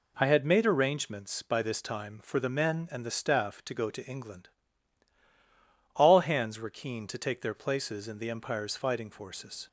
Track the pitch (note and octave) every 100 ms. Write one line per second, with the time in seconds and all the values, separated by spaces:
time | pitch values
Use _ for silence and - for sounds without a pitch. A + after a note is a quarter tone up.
0 | _ - C3+ D3 C#3 F#3+ A3 D3 C3 D3
1 | - G#2 G2+ - - A#2 A2 G#2 - A2
2 | G#2 A2 - C#3 B2+ C3+ D#3+ D#3+ E3 C3
3 | A#2 - - C3+ G#2 - - A#2+ A2 -
4 | A#2+ C3 A2 F#2 - _ _ _ _ _
5 | _ _ _ _ _ _ _ _ _ -
6 | D3+ F#3 E3 D3 A2+ A2 A2 - C#3+ A#2
7 | G#2 - C3+ A#2+ A2+ G#2+ - C#3 - G#2+
8 | G#2+ G#2 A2+ A2+ - A2+ G#2 - C3+ A#2+
9 | A2 - G2 - G2+ - -